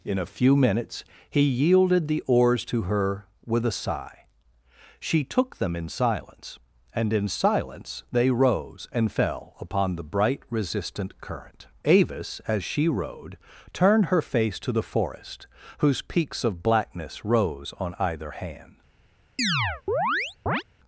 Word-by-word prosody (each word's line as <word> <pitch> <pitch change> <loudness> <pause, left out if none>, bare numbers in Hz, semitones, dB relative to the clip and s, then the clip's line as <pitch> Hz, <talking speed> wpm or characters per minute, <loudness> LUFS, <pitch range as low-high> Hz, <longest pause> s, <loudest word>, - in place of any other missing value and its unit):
In 95 - -2
a 90 - -2
few 130 +9 +4
minutes 120 -4 +1 0.3
he 145 - +3
yielded 170 +6 +4
the 155 0 -1
oars 120 -2 +4
to 115 -2 -2
her 100 -1 -1 0.2
with 115 0 0
a 120 - +2
sigh. - - -6 0.7
She 160 -2 +1
took 255 - -1
them 85 -2 -2
in 85 -1 -6
silence, - - -3 0.4
and 110 -1 0
in 105 -1 +1
silence - - -1
they 125 +2 +3
rose 130 0 +1
and 115 -3 0
fell - - -2
upon 95 -2 -1
the 85 - -8
bright 100 - 0
resistant 110 -7 -4
current. - - -12 0.2
Avis, - - +3
as 105 -4 0
she 150 - 0
rowed, 160 - -5 0.3
turned 205 +2 +5
her 175 -1 +3
face 110 -8 0
to - - -3
the - - +1
forest, - - -5 0.3
whose 145 -3 +2
peaks 165 -7 -2
of 95 -8 -1
blackness 110 -7 -1
rose 100 -11 0
on 90 -2 -4
either 80 -5 -3
hand. - - -11
115 Hz, 140 wpm, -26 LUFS, 95-140 Hz, 0.7 s, turned